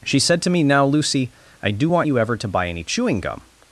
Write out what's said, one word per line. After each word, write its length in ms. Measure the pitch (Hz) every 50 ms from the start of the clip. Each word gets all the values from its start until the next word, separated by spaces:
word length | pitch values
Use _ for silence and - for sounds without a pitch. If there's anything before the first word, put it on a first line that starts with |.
| -
She 160 | - - 139
said 220 | - - 170 170 -
to 60 | 185
me, 140 | 180 175 151
'Now, 220 | 139 143 139 139
Lucy, 460 | 139 143 151 147 - - 139 127 120 - - - - - _
I 100 | - 104
do 180 | 101 101 139 165
want 200 | 175 170 147
you 120 | 151 139
ever 180 | 120 110 107 120
to 100 | 107 -
buy 200 | 104 87 92 90
any 160 | 87 85 85 82
chewing 360 | - - 233 247 233 139 95
gum. 220 | - - 55 - - _ _ _ _ _